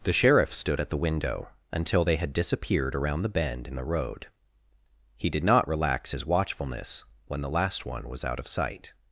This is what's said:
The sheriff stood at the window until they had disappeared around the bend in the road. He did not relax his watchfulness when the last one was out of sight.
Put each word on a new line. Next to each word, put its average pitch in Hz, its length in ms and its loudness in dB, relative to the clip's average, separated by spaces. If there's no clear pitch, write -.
The 92 100 2
sheriff 123 380 6
stood - 280 2
at 73 100 -2
the 76 80 -2
window 73 520 -2
until 85 340 2
they 82 120 4
had 76 160 -4
disappeared 73 640 0
around 73 260 0
the 107 60 -2
bend 64 400 -2
in 65 80 -8
the 64 80 -4
road. 67 440 -4
He - 120 -4
did 80 160 0
not 107 240 6
relax 76 440 -2
his 64 140 -4
watchfulness 76 800 -2
when 71 160 -4
the 71 80 -4
last 87 340 0
one 58 240 -8
was 64 160 -6
out 62 140 -2
of - 80 -8
sight. - 460 -2